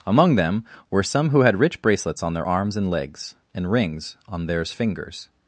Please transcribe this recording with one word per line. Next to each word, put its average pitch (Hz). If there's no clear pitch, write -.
Among 143
them 95
were 98
some 147
who 139
had 110
rich 151
bracelets 101
on 85
their 82
arms 98
and 98
legs, 73
and 90
rings 85
on 85
theirs 85
fingers. -